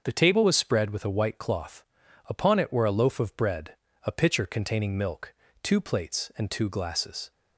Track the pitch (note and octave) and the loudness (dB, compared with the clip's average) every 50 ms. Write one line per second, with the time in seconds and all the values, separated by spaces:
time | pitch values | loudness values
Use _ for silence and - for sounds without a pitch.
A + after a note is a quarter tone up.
0 | _ - - - E3 F3 F#3+ A3 A3 G3 E3 - - _ B2 A2 G#2+ G#2 G#2 G2 | _ -4 2 4 4 6 6 6 4 4 4 2 2 _ 2 2 2 0 -4 -4
1 | - G#2 F#2+ G#2 G#2+ - - _ - - G#2 E2+ D#2 - - - _ _ _ _ | -4 -2 0 0 0 -2 -2 _ -4 -4 -4 -4 -4 -10 -18 -20 _ _ _ _
2 | _ _ - - _ - G#2 - - F#3+ G#3+ G3+ E3+ - - A#2+ A2+ G#2+ G2 G#2 | _ _ -20 -20 _ -10 -8 0 2 4 4 4 2 0 0 2 2 2 2 4
3 | A#2+ C3+ - - A#2+ G2+ _ - A2+ G2+ F2+ D#2+ D#2 - - _ _ _ _ _ | 2 2 2 0 -4 -4 _ -2 0 0 0 -4 -10 -14 -20 _ _ _ _ _
4 | - A2+ - - D#3+ E3+ - - G2+ - - A2+ G2+ - A2+ A2 G#2+ G2+ G2 G2 | -6 -6 0 0 0 2 2 0 -4 -4 -4 -6 -4 -2 -2 -2 0 0 0 -2
5 | G#2 F#2 D#2 - - - _ _ _ _ _ _ - - G3+ G#3 - - - G2+ | -2 -2 -4 -8 -12 -18 _ _ _ _ _ _ -2 0 0 0 2 0 -2 -2
6 | E2+ - - - - - _ - A2 G2 - - A2 G2+ F2+ G2+ F2+ E2 E2+ - | -2 -4 -8 -8 -8 -8 _ -6 -4 -4 -2 -4 -4 -2 -2 -4 -4 -2 -4 -6
7 | - - - - - - _ _ _ _ _ | -6 -6 -10 -14 -14 -14 _ _ _ _ _